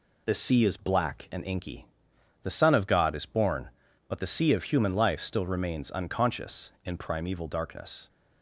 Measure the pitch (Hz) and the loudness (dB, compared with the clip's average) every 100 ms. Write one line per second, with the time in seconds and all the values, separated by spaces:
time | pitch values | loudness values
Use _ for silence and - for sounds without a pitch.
0 | _ _ - 104 - 123 107 87 95 95 | _ _ 0 4 6 6 4 2 0 0
1 | 78 - - 90 92 92 - 62 - _ | 0 -6 -10 -8 -4 -6 -6 -14 -16 _
2 | _ _ _ _ - - 160 135 92 92 | _ _ _ _ -2 4 6 4 4 2
3 | 80 78 - 110 101 71 60 _ _ _ | 2 0 -4 0 0 0 -8 _ _ _
4 | _ 95 92 - 160 101 - 143 104 92 | _ -6 -2 0 2 2 2 0 2 2
5 | 110 78 - 110 90 90 90 80 - 90 | 0 0 -4 -4 -2 -2 -2 -4 -6 -6
6 | 87 - 120 - - - - _ - 87 | -6 -2 -2 -2 -4 -4 -6 _ -8 -8
7 | - 82 87 90 82 82 82 - - - | -6 -6 -4 -6 -6 -6 -6 -10 -10 -10
8 | - _ _ _ | -12 _ _ _